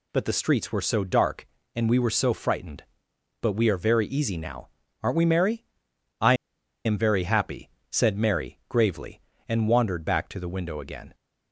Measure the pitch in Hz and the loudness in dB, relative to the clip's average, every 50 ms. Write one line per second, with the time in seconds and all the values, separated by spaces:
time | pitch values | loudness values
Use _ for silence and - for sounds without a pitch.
0 | _ _ - 135 113 - 107 - - - 147 113 - - - 101 - - - 107 | _ _ -2 -2 0 0 -4 -2 2 2 2 0 0 -2 -4 -4 -2 0 0 -2
1 | 98 90 127 120 101 73 69 - - _ _ _ _ _ _ 117 117 113 120 123 | 0 2 2 2 2 2 -2 -8 -18 _ _ _ _ _ _ -2 0 2 2 2
2 | 123 113 - - - 127 110 - - 127 101 76 87 85 73 - - _ _ _ | 2 0 0 0 0 0 0 0 -2 -2 -2 -2 -4 -10 -12 -12 -16 _ _ _
3 | _ _ _ _ _ _ _ _ - 113 98 107 117 113 101 87 87 110 117 117 | _ _ _ _ _ _ _ _ -2 -2 0 2 2 2 2 2 2 2 2 2
4 | 107 - 123 143 147 110 92 82 80 76 67 62 55 _ _ _ _ _ _ _ | 2 0 -2 -2 -2 -2 -4 -6 -6 -8 -10 -12 -14 _ _ _ _ _ _ _
5 | - 117 139 165 170 165 160 165 180 208 233 226 _ _ _ _ _ _ _ _ | -4 -2 0 2 2 2 4 2 2 0 -2 -4 _ _ _ _ _ _ _ _
6 | _ _ _ _ 107 117 131 - _ _ _ _ _ _ _ _ _ 113 107 95 | _ _ _ _ 2 2 2 2 _ _ _ _ _ _ _ _ _ -2 0 2
7 | 113 107 104 95 87 87 113 107 101 - 78 58 - _ _ _ _ _ - - | 2 2 2 2 0 0 0 0 0 -2 -8 -12 -12 _ _ _ _ _ -2 0
8 | 127 110 98 101 113 110 95 78 67 64 - _ _ _ - 120 113 101 80 - | 0 0 2 2 0 0 0 0 -2 -6 -12 _ _ _ 2 2 2 2 0 -4
9 | 64 55 - _ _ _ _ _ _ - 113 113 110 107 117 123 120 101 92 85 | -12 -12 -14 _ _ _ _ _ _ -4 -2 0 2 4 4 4 4 2 -2 -4
10 | 80 101 92 80 - _ - 92 90 87 90 95 90 80 78 76 71 71 76 60 | -2 0 0 0 -2 _ -8 -8 -6 -4 -4 -6 -6 -6 -8 -8 -8 -10 -12 -12
11 | - - - _ _ _ _ _ _ _ | -14 -18 -20 _ _ _ _ _ _ _